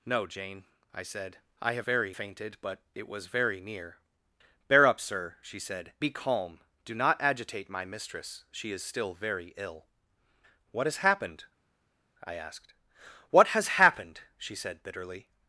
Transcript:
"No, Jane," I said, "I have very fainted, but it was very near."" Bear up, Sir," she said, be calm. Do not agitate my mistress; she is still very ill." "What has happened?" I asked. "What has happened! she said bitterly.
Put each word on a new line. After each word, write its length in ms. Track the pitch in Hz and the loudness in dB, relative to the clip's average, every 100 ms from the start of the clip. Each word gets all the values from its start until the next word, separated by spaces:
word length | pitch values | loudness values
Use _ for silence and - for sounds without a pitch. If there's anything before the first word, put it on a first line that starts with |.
"No, 220 | 120 123 | -2 -2
Jane," 400 | 92 98 98 98 - _ _ | -2 -8 -10 -12 -18 _ _
I 80 | - | -12
said, 340 | 92 104 95 - _ _ | -10 -8 -10 -14 _ _
"I 120 | 117 | -4
have 140 | 120 | -4
very 320 | 113 123 101 | 0 0 0
fainted, 440 | 92 101 95 107 107 | -6 -10 -8 -12 -8
but 200 | 101 95 _ | -8 -8 _
it 140 | - - | -14 -10
was 180 | 104 90 | -10 -4
very 320 | 123 120 98 | -2 0 -2
near."" 380 | 98 104 85 - _ _ _ _ _ _ _ | -10 -10 -12 -18 _ _ _ _ _ _ _
Bear 180 | 139 139 | 8 8
up, 140 | 113 | 6
Sir," 340 | - 98 87 - | -2 -6 -6 -12
she 180 | - 101 | -16 -12
said, 320 | - 95 85 _ | -8 -8 -10 _
be 120 | 147 | -4
calm. 480 | - 139 117 90 82 _ _ | -2 0 0 -2 -10 _ _
Do 100 | - | -10
not 260 | 113 139 - | 0 2 4
agitate 480 | 143 127 113 107 98 | 2 0 -6 -8 -6
my 160 | 95 | -8
mistress; 600 | 92 107 - 85 - - _ | -6 -10 -10 -10 -10 -16 _
she 180 | - 110 | -10 -6
is 140 | 95 | -6
still 300 | - 127 104 | -6 -4 -4
very 400 | 90 107 95 87 - | -4 -4 -4 -6 -10
ill." 320 | 98 80 _ _ _ _ _ _ - _ _ | -10 -10 _ _ _ _ _ _ -20 _ _
"What 140 | 110 147 | -4 -2
has 120 | - | 2
happened?" 480 | 190 196 92 78 - _ _ _ _ _ _ _ | 4 4 -2 -12 -20 _ _ _ _ _ _ _
I 100 | - | -10
asked. 400 | 85 80 - - _ _ _ - - - | -10 -10 -14 -20 _ _ _ -20 -20 6
"What 260 | 208 214 220 | 8 8 6
has 240 | 202 - | 2 8
happened! 400 | 185 - 85 80 - _ | 8 8 -14 -16 -20 _
she 180 | - | -12
said 280 | 104 95 82 | -8 -8 -8
bitterly. 480 | 95 92 90 92 - _ | -10 -10 -8 -10 -14 _